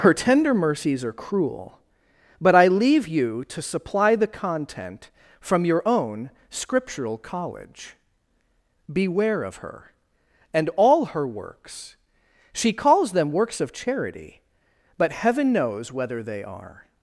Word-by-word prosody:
Her 185 Hz, -5 st, +7 dB
tender 270 Hz, -, +4 dB
mercies 150 Hz, -, -1 dB
are 115 Hz, -2 st, -5 dB
cruel; 195 Hz, -, -5 dB, 0.6 s
but 185 Hz, -1 st, +6 dB
I 180 Hz, 0 st, +10 dB
leave 245 Hz, +10 st, +4 dB
you 125 Hz, -6 st, -2 dB
to 165 Hz, -, -10 dB
supply 205 Hz, +7 st, +1 dB
the 220 Hz, -1 st, +2 dB
content 150 Hz, -, -8 dB, 0.3 s
from 180 Hz, -2 st, 0 dB
your 170 Hz, 0 st, +1 dB
own 130 Hz, -, -1 dB, 0.2 s
scriptural 140 Hz, -, -4 dB
college. 180 Hz, -, -11 dB, 0.9 s
Beware 195 Hz, +3 st, 0 dB
of 95 Hz, -, -10 dB
her, -, -, -16 dB, 0.6 s
and 160 Hz, +1 st, +1 dB
all 265 Hz, +7 st, +6 dB
her 150 Hz, -4 st, -4 dB
works. 115 Hz, -4 st, -14 dB, 0.6 s
She 230 Hz, -, +1 dB
calls 295 Hz, -, +4 dB
them 165 Hz, -5 st, 0 dB
works 225 Hz, +6 st, -1 dB
of -, -, -4 dB
charity; 250 Hz, +2 st, -7 dB, 0.6 s
but -, -, +1 dB
heaven 260 Hz, +4 st, +1 dB
knows 120 Hz, -, -2 dB
whether 125 Hz, -3 st, -6 dB
they 105 Hz, -3 st, -9 dB
are. -, -, -17 dB
180 Hz, 130 wpm, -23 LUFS, -, 0.9 s, I